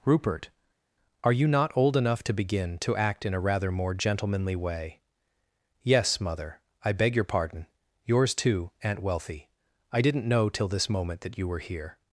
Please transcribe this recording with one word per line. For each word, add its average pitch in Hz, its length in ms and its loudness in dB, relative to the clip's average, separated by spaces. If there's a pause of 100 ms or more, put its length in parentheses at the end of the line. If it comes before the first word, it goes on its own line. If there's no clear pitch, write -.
"Rupert, 127 460 0 (720)
are 120 100 4
you 131 140 2
not 147 300 2
old 135 200 4
enough 117 280 2
to 113 100 -2
begin 95 460 -2
to 110 160 -2
act 104 300 -2
in 92 80 -2
a 92 60 0
rather 98 300 0
more 92 240 -2
gentlemanly 98 640 -2
way?" 85 440 -6 (840)
"Yes, 123 360 2
mother, 80 400 -6 (240)
I 104 80 0
beg 110 220 2
your 113 100 2
pardon. 82 440 -2 (380)
Yours 120 280 4
too, 92 360 0 (120)
Aunt 101 200 -4
Wealthy, 87 480 -4 (420)
I 120 100 2
didn't 139 260 2
know 113 220 4
till 104 180 -2
this 98 220 -2
moment 87 320 -2
that - 160 -8
you 92 100 -2
were 85 120 -4
here." 80 380 -10 (160)